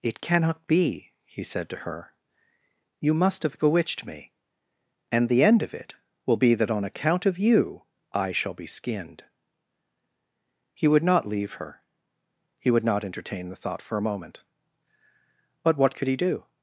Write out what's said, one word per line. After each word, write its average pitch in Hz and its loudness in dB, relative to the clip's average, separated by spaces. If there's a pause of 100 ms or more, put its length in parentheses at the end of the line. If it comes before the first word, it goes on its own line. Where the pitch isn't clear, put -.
"It 117 -4
cannot 165 0
be!" 143 0 (120)
he - -12
said 87 -4
to - -8
her. 82 -10 (880)
"You 147 0
must 180 2
have - -4
bewitched 160 0
me, 76 -16 (800)
and 120 2
the 123 6
end 208 6
of - -6
it - -14 (300)
will 120 2
be 120 6
that 110 0
on 107 -2
account 156 -2
of 185 0
you, 175 2 (280)
I 95 -2
shall 90 -4
be 85 -10
skinned." 87 -6 (1500)
He - 0
would 151 4
not 175 2
leave 101 -4
her. - -12 (760)
He 127 2
would 117 2
not 104 0
entertain 90 -8
the 95 -10
thought 92 -8
for - -6
a 104 0
moment. 101 -8 (1200)
But 160 2
what 135 2
could 131 -4
he 131 0
do? 165 -4 (180)